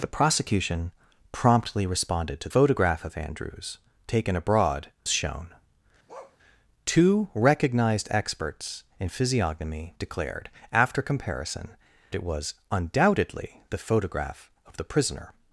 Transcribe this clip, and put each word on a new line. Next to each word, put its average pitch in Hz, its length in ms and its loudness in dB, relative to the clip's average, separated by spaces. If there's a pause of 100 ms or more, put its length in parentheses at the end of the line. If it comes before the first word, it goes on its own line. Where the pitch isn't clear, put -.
The - 200 -4
prosecution 90 680 0 (400)
promptly 117 540 2
responded 82 560 -4
to - 120 -12
photograph 101 540 4
of - 100 -10
Andrews, - 640 -10 (300)
taken 110 280 0
abroad, 85 560 2 (180)
shown. - 460 -4 (1300)
Two 190 480 4
recognized 120 720 2
experts - 760 -4 (160)
in 92 100 -4
physiognomy 80 920 -2
declared, - 500 -8 (240)
after 127 300 2
comparison, 85 760 -6 (380)
it 95 80 -4
was 78 320 -4 (160)
undoubtedly 107 1000 0
the - 80 -4
photograph 85 760 -2 (140)
of - 100 -16
the - 80 -6
prisoner. - 480 -2 (200)